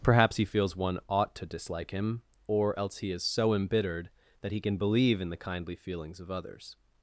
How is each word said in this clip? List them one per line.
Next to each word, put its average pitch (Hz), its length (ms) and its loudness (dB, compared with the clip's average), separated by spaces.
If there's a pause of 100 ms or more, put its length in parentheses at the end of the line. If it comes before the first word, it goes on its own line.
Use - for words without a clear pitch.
Perhaps 117 340 6
he 110 80 2
feels 98 300 0
one 92 320 0
ought 101 300 0
to - 100 -10
dislike 82 460 -8
him, 107 300 -4 (260)
or 104 320 2
else 101 200 -6
he 98 120 -4
is 90 120 -6
so 113 300 2
embittered 95 560 0 (320)
that 98 100 -6
he 104 100 -4
can 101 160 0
believe 107 440 4
in 90 80 -4
the 85 80 -6
kindly 87 380 -8
feelings 85 440 -10
of 90 120 -12
others. - 460 -10 (260)